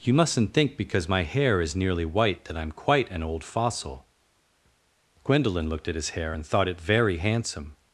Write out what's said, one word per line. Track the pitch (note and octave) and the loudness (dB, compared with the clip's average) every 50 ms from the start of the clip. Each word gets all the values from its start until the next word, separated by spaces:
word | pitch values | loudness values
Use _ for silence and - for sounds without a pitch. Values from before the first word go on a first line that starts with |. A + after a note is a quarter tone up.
| - | 2
"You | A#2+ B2 | 4 4
mustn't | D#3 E3+ C#3+ - B2+ A2 F#2+ - | 4 4 4 4 0 0 2 2
think | D3+ D3+ C3 - | 2 2 2 0
because | - G2+ - - G2+ F2 | -6 -6 -2 0 -2 0
my | E2+ F#2+ F#2 | 2 2 0
hair | F2 D#2 - C3+ C#3+ C3 G#2 F2 | 0 0 -2 0 2 2 2 2
is | E2 D#2+ D#2+ | 0 0 0
nearly | F#2+ F#2 F#2+ F#2 E2+ E2 | 0 0 0 0 0 -2
white | D#2+ D#2+ G#2 A2+ G#2+ F2+ - _ | -2 0 2 2 2 0 -4 _
that | - E2+ | -10 -8
I'm | E2 D#2+ D#2+ | -6 -6 -8
quite | - - - - C#3+ C#3 A#2 - | -10 -4 0 2 2 2 0 -2
an | F#2 E2+ | -4 -6
old | D#2+ D#2+ E2 D#2+ - | -4 -4 -6 -6 -8
fossil." | - - A2+ A#2 A#2+ - - - D2 C2 C2 - _ _ _ _ _ _ _ _ _ _ _ _ _ _ _ _ _ _ _ _ _ _ _ _ | -6 -2 -2 -2 0 -2 -4 -10 -10 -12 -12 -16 _ _ _ _ _ _ _ _ _ _ _ _ _ _ _ _ _ _ _ _ _ _ _ _
Gwendolen | - C3+ D3+ C3+ A2 F2+ F2 D#2+ D#2+ | 2 2 4 4 2 0 0 -2 -2
looked | D#2+ D#2+ - | -4 -4 -4
at | F2 D#2+ D#2+ | -6 -6 -4
his | D2+ - - | -6 -6 -6
hair | F2 D#2+ D#2+ | -4 -4 -4
and | D#2+ D#2+ D#2 | -6 -6 -4
thought | - - G2+ F#2+ F2+ | 0 2 2 2 2
it | F2+ F2 | -2 -4
very | E2 E2 G#2+ A2+ A#2+ G#2 F2 | 0 2 4 4 4 2 0
handsome. | D#2+ E2+ G#2+ A2 A#2 A2+ - - - D2 D2+ - _ _ _ | 0 0 0 0 0 -2 -4 -8 -8 -12 -12 -16 _ _ _